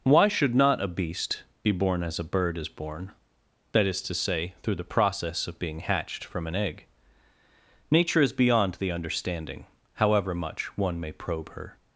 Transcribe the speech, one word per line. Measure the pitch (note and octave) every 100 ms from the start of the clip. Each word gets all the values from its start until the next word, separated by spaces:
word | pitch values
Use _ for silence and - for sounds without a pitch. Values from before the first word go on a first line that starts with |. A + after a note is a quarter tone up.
Why | C3+ D3+ G3+
should | - C#3
not | A#2+ C#3 C3+
a | F#2+
beast | F2 E2+ F2 - - - _
be | G#2+
born | F2+ F#2+ F2+
as | E2+ E2
a |
bird | D#2+ F#2+ F2 E2+
is | D#2
born | - D#3 D#3 F#2+ - _ _ _ _ _
that | A2
is | G2 F2+
to | -
say, | F2+ - E2+ F2 -
through | - F2+
the |
process | F2 - G2+ - E2 E2 -
of | -
being | E2 D#2
hatched | - F2+ - -
from | - F2+ E2
an |
egg? | F2+ G2+ - - _ _ _ _ _ _ _ _ _ _
Nature | D#3+ F3 E3
is | C3+
beyond | - B2 A#2 F#2+
the | F2 F#2+
understanding, | E2+ E2 - - E2+ D#2 D2 - _ _
however | - G#2+ G#2 F#2
much | F2 D#2+ - - -
one | F#2+ E2+
may | D#2
probe | - - E2 D#2
her." | - E2+ - _